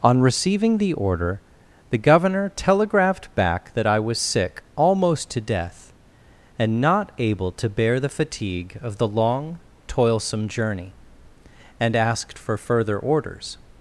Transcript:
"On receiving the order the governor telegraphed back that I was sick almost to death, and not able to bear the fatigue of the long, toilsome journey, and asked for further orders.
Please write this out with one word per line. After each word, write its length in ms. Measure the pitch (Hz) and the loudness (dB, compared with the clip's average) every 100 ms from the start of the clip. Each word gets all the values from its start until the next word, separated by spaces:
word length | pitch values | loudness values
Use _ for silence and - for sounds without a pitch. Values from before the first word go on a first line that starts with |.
"On 160 | 120 127 | 4 6
receiving 600 | 131 - 185 202 226 220 | 4 2 0 2 2 2
the 140 | 202 | 0
order 480 | 160 98 87 87 98 - - - - - | 0 0 0 -2 -4 -10 -20 -20 -20 -6
the 60 | 117 | 0
governor 520 | 147 165 185 190 196 | 6 6 4 -2 -4
telegraphed 840 | - - 196 214 208 185 190 - | -2 2 2 2 2 2 0 -6
back 400 | - 90 87 - | 0 0 0 -4
that 120 | - 107 | -2 0
I 140 | 107 | 0
was 180 | 110 113 | 0 -4
sick 440 | - 113 90 - - - | -2 -2 -2 -6 -14 0
almost 540 | 165 196 180 156 - | 2 2 0 0 -4
to 100 | 123 | -8
death, 520 | 107 101 87 - - - - - - - - - | -2 -4 -4 -10 -20 -20 -20 -20 -20 -20 -18 -2
and 240 | 113 113 | 0 2
not 300 | 143 196 196 - | 2 0 -2 -4
able 320 | 117 98 92 | -2 0 -4
to 160 | - 113 | -4 -4
bear 300 | 104 113 127 | 0 0 0
the 100 | 135 | -2
fatigue 680 | - 151 - 104 90 90 104 | -4 -6 -4 -6 -6 -8 -10
of 160 | 120 101 | -10 -2
the 100 | 113 | 0
long, 500 | 107 113 127 156 170 - - - | 2 2 0 -6 -12 -16 -20 -6
toilsome 640 | - 117 113 - 110 107 | 0 2 2 -2 -4 -4
journey, 480 | 110 110 98 92 - - - - - - - - - | -2 -4 -4 -10 -18 -20 -20 -20 -20 -20 -20 -20 -2
and 160 | 117 117 | 0 2
asked 400 | 113 113 - - | 2 -2 -8 -12
for 220 | - 104 | -6 -6
further 400 | - 120 107 101 | 0 0 2 -2
orders. 580 | 123 151 - - - - - - | 0 -2 -2 -14 -16 -18 -20 -20